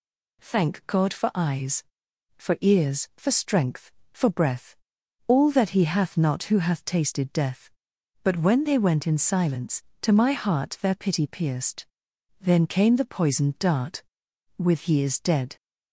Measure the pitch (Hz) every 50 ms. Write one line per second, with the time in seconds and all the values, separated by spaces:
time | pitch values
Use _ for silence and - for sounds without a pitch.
0 | _ _ _ _ _ _ _ _ - - - 220 170 147 - - _ - - 190
1 | 190 196 - - - 190 - 185 170 147 135 135 131 131 - - _ _ _ _
2 | _ _ _ _ _ _ _ _ - - 170 - - 196 202 185 156 139 139 143
3 | - _ _ - - 277 226 - - - - 180 135 127 - - - - _ -
4 | - _ _ - - 240 170 - 165 139 123 123 - - - _ _ _ _ _
5 | _ _ _ _ _ - 247 269 294 302 277 277 220 - - 190 175 156 165 202
6 | 190 - - 165 160 156 143 185 - - 214 202 165 175 175 - _ - - 175
7 | 151 - - - 135 135 _ 160 143 131 131 - - - _ _ _ _ _ _
8 | _ _ _ _ _ 196 175 170 156 185 226 262 311 294 285 254 202 185 160 151
9 | - 160 156 151 - - 196 185 180 151 131 123 123 - - - _ - _ _
10 | - 226 208 208 233 262 277 254 - 214 170 139 139 - - - - 190 190 _
11 | - 202 - - 151 - - - 170 139 127 127 - - - - - _ _ _
12 | _ _ _ _ _ _ _ _ - 185 175 170 165 - - 190 202 226 240 247
13 | 269 _ - - 175 147 131 - 143 143 139 _ 196 180 156 131 123 160 - -
14 | _ _ _ _ _ _ _ _ _ _ _ - 175 175 170 151 - 175 160 143
15 | 139 139 131 - _ 180 165 139 127 131 - _ _ _ _ _ _ _